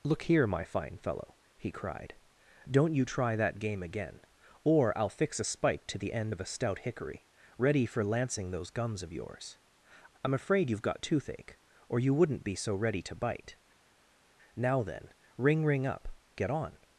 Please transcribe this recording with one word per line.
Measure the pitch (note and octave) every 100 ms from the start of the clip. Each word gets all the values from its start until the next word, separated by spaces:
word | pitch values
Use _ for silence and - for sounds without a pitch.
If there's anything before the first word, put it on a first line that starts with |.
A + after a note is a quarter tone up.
"Look | D3 D#3
here, | - E3 A2+
my | E2+
fine | F#2 G2 D2+ -
fellow," | G2 C#2+ - - _
he | _ G2
cried, | - F#2+ - - - _ _ _ - -
"don't | C3+ D#3+
you | D3
try | B2+ - A#2+
that | A2 G#2 G2+
game | G#2+ G2+
again, | F2 G#2 E2+ - - _ - -
or | D3+ D#3 A2+ -
I'll | G#2+
fix | - D3+ -
a |
spike | G#2+ - C#3+ D#2+ -
to | G2
the | G2+
end | A#2 G#2+
of | F#2
a | F#2+
stout | - A#2 F#2+
hickory | B2 - D2 - _ _ - -
ready | C3 D3
for | A#2 B2
lancing | G2+ A#2 B2+ - F2+
those | F2+ F2
gums | - A#2 G2+
of | E2+
yours. | D2+ A1+ - - - _ _ _ - - _
I'm | C3+
afraid | C3+ - G3 C#3+
you've | G#2 G#2+
got | -
toothache, | - D3+ - - - - _ _ _
or | A#2+
you | C3
wouldn't | C#3+ F3 A#2+
be | G#2
so | F#2+ - G2
ready | A2+ G2+
to | - E2+
bite. | A#2 - - - _ _ _ _ _ _ _ _ - -
Now | B2 C3+
then, | G2 A1+ - _ _ -
ring | C3 D#3 D3+
ring | C#3
up. | C3 - - - _
Get | - F#2+
on." | D#3 G#2 - _